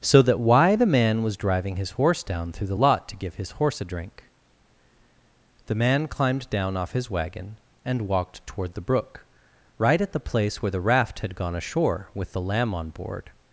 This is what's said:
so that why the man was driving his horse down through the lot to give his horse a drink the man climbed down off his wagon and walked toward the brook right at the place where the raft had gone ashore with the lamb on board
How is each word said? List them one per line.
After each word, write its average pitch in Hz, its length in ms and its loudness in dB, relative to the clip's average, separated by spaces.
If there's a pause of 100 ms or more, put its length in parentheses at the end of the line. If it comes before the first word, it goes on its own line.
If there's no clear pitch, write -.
so 135 220 8
that 117 160 4
why 131 360 6
the 226 120 2
man 113 340 4
was 110 160 -2
driving 95 380 0
his 95 160 -4
horse 156 320 0
down 85 280 -4
through 98 160 -6
the 98 80 -2
lot 117 360 2
to - 80 -14
give 92 180 -8
his - 180 -8
horse 147 280 -2
a 98 40 -4
drink 87 400 -10 (1400)
the 110 80 -2
man 127 320 2
climbed 131 420 -2
down 95 280 -2
off 92 160 -4
his 123 180 -4
wagon 92 460 -6 (280)
and 127 180 -2
walked 95 440 -2
toward 90 280 -6
the 98 60 -6
brook - 440 -2 (520)
right 135 240 2
at 202 120 -4
the 147 80 -2
place 104 420 -2
where 104 80 0
the 92 100 -2
raft 117 380 0
had 92 160 -6
gone 87 200 -4
ashore 98 600 -2
with 95 180 -6
the 92 80 -4
lamb 104 320 -2
on 82 180 -6
board - 400 -10 (220)